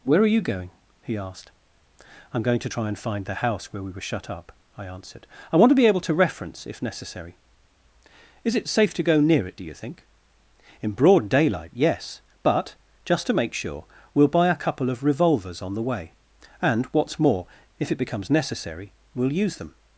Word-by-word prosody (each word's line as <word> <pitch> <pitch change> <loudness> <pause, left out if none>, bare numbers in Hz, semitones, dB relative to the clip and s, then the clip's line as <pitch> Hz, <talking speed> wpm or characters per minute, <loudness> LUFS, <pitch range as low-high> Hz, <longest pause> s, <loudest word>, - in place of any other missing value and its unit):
"Where 155 +8 +4
are 220 - +6
you 220 +1 +3
going?" 90 - -5 0.3
he 115 - -5
asked. 95 -7 -11 0.8
"I'm 120 - -1
going 120 +1 +1
to - - -5
try 115 -2 -4
and 105 -1 -5
find 105 -4 -6
the 100 +3 -7
house 115 -6 -3
where 100 -2 -8
we 95 - -9
were - - -9
shut - - -7
up," - - -11 0.2
I 100 - -11
answered. 90 0 -15 0.2
"I 160 - +4
want 235 +9 +9
to 270 -2 +6
be 235 - +8
able 205 -4 +4
to 170 -2 -1
reference, 185 +4 -1
if - - -12
necessary." - - -9 1.1
"Is 230 +1 0
it 225 - -2
safe 215 -2 +3
to 170 -1 -2
go 155 -2 +6
near 150 - +4
it, 90 - -13
do - - -11
you 80 -3 -11
think?" - - -14 0.8
"In 110 - -3
broad 140 - +6
daylight, 100 - +1
yes! - - -1 0.2
But, - - +1 0.3
just - - 0
to - - +2
make - - 0
sure, - - -7 0.3
we'll 145 0 +6
buy 175 +3 +4
a 175 - +3
couple 145 -4 -3
of 130 +1 -5
revolvers 145 - +1
on 95 +1 -7
the 115 - -3
way. 115 -10 -5 0.5
And, 120 +3 +1
what's 155 0 0
more, 125 - +2 0.3
if - - -4
it - - 0
becomes 100 - -5
necessary, 100 - -2 0.2
we'll 130 +2 -1
use 195 +1 -1
them." 80 - -14
125 Hz, 205 wpm, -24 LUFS, 100-165 Hz, 1.1 s, want